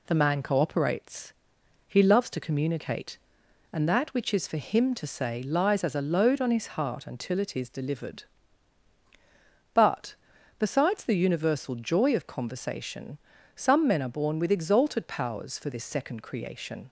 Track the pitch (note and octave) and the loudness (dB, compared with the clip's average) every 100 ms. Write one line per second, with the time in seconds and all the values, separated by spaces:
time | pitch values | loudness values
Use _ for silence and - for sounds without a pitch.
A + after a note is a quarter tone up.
0 | - D#3+ D3 C#3+ - C3+ D3+ F3 C3+ C3 | 0 2 2 0 2 4 4 2 0 -2
1 | - - - _ _ _ _ _ _ G3+ | -8 -16 -16 _ _ _ _ _ _ 4
2 | G3 A3 A#3+ - - D3 D#3 E3 - A#2+ | 6 6 4 -8 -2 0 0 -2 -4 -6
3 | - - _ _ _ _ _ D#3+ D3+ G#3 | -6 -16 _ _ _ _ _ -2 2 2
4 | D#4 B3+ - G3 - D#3 - A3 B3+ B3 | 0 -4 -2 -2 -2 -6 0 2 2 -2
5 | D3+ - B2 A#2+ C3 E3 G3 G3+ D#3 C#3+ | -8 -4 -4 -4 -2 0 2 2 0 -2
6 | C#3+ F3 A#3 C4+ B3 A#3 - - C#3 A#2+ | 0 2 4 2 0 0 -2 -4 -4 -4
7 | - B2 - F#3 G3+ - B2 - C3 C3+ | -10 -12 -4 -4 -2 -4 -6 -6 -6 -6
8 | G#2+ - - _ _ _ _ _ _ _ | -8 -12 -20 _ _ _ _ _ _ _
9 | _ _ _ _ _ _ _ - G3+ - | _ _ _ _ _ _ _ 4 4 4
10 | - - _ _ _ _ G#3+ C4+ D#4 G#4 | -12 -18 _ _ _ _ 0 2 2 0
11 | - F#3+ F#3 E3 D#3+ D3 - A#2+ A#2 E3+ | 0 2 2 2 0 0 -4 -8 0 2
12 | C4+ A3+ - - A#2+ B2+ - A#2 - - | 2 0 -4 -6 -6 -6 -8 -8 -10 -12
13 | - D#3 _ - _ - - D4 D4+ D#3+ | -12 -16 _ -20 _ -2 4 4 4 2
14 | C3 D3+ D3+ D#3 E3+ G3 D#3+ G#3 D4 A#3 | 0 -2 -2 0 0 0 4 4 4 -2
15 | - - B2 A2 - - D3 B2 - C3+ | -6 -6 -4 -4 -8 -8 -6 -6 -4 -6
16 | - A2+ - B2 A#2+ A#2+ - G#2 G2+ | -6 -10 -8 -8 -8 -10 -10 -10 -12